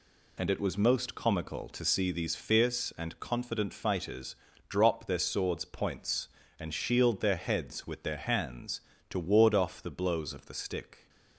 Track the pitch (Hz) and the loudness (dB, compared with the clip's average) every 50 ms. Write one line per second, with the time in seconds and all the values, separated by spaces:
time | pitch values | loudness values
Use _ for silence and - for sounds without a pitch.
0 | _ _ _ _ _ _ _ - 92 87 98 - 101 98 87 101 101 117 131 120 | _ _ _ _ _ _ _ -4 0 0 0 2 0 -2 2 4 4 4 4 4
1 | - - - - - 117 101 90 82 - - 64 53 58 - - - - - - | 0 -6 -10 -2 0 2 2 2 -2 -4 -6 -8 -8 -10 -10 -6 -2 -2 0 0
2 | 95 92 82 85 82 76 - - - - 110 110 117 123 123 - - - - - | 0 0 0 -2 -2 -4 -6 -8 -2 2 4 4 4 4 0 -4 -6 -8 -6 -6
3 | 82 82 - _ - - 127 120 123 - 117 107 104 90 - - - 110 101 90 | -6 -6 -6 _ -6 -4 -4 -4 -2 -4 -2 -2 -2 -4 -6 -4 -2 0 0 0
4 | - - 64 65 64 - - _ _ _ _ - _ _ - 101 107 113 110 - | -2 -6 -8 -8 -10 -12 -14 _ _ _ _ -20 _ _ 2 4 4 4 4 2
5 | - - 92 85 - - - 107 95 90 85 82 - - - - 110 87 71 - | -2 -2 -2 0 0 -2 0 0 0 0 0 -2 -6 -14 -6 -4 -2 -2 -2 -6
6 | - - - - - - _ - - _ _ - 82 78 76 - - - 123 123 | -8 -6 -6 -6 -6 -10 _ -20 -20 _ _ -10 -8 -6 -6 -6 -2 2 4 4
7 | 123 120 110 - - 104 95 85 - - 110 90 71 64 - - - - 78 - | 4 4 4 2 2 0 0 0 0 0 0 0 -2 -4 -12 -10 -8 -8 -8 -4
8 | - 80 76 71 - - - 107 85 65 60 60 55 - - - _ _ _ _ | -4 -4 -4 -2 -2 -2 0 0 -2 -4 -8 -12 -10 -10 -10 -10 _ _ _ _
9 | _ _ - 92 82 85 101 110 113 110 98 98 92 87 - - - 90 73 - | _ _ -4 -4 0 6 8 8 8 8 6 4 2 0 -4 -10 -10 -8 -6 -2
10 | 92 90 85 82 78 73 78 71 - - - - - - 95 80 - _ - - | 0 0 0 0 -2 -6 -10 -12 -14 -12 -12 -10 -8 -6 -6 -6 -6 _ -20 -20
11 | - _ _ _ _ _ _ | -20 _ _ _ _ _ _